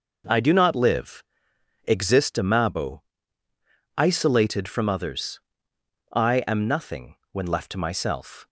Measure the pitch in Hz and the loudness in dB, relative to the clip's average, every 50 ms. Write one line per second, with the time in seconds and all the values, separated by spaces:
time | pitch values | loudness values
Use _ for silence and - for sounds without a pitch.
0 | _ _ _ _ _ - 113 117 113 143 175 196 180 175 - 123 123 117 80 64 | _ _ _ _ _ 0 0 2 4 4 4 4 4 4 2 4 2 2 2 2
1 | - - - - _ _ _ _ _ _ _ _ _ _ _ _ _ - 113 95 | -4 -10 -20 -20 _ _ _ _ _ _ _ _ _ _ _ _ _ -2 -2 0
2 | 92 92 117 135 147 - - 120 98 95 110 117 117 107 - 85 73 67 69 78 | 2 4 4 4 4 2 -4 -2 0 2 2 2 2 0 -2 -4 -6 -6 -8 -12
3 | _ _ _ _ _ _ _ _ _ _ _ _ _ _ _ _ _ _ _ - | _ _ _ _ _ _ _ _ _ _ _ _ _ _ _ _ _ _ _ 0
4 | 147 180 175 - - 151 127 117 107 107 - 104 92 - - 123 110 104 98 87 | 0 0 0 2 0 2 4 4 2 2 -2 -6 -8 -6 -6 -4 -2 -2 -2 -2
5 | 90 76 65 - - - - - _ _ _ _ _ _ _ _ _ _ _ _ | -4 -8 -8 -8 -10 -12 -14 -16 _ _ _ _ _ _ _ _ _ _ _ _
6 | _ _ - 117 113 117 123 131 - - 110 107 107 110 139 160 - - - 67 | _ _ -2 0 0 2 0 0 0 -2 -2 -2 0 -2 -2 -4 -4 -10 -12 -12
7 | 60 - - _ _ _ _ 98 92 87 85 80 - _ - 95 85 80 92 - | -12 -16 -20 _ _ _ _ -6 -2 -2 -4 -4 -4 _ -6 -4 -4 -4 -4 -4
8 | - 110 80 65 - - - - - _ | -4 -4 -4 -4 -8 -16 -20 -20 -20 _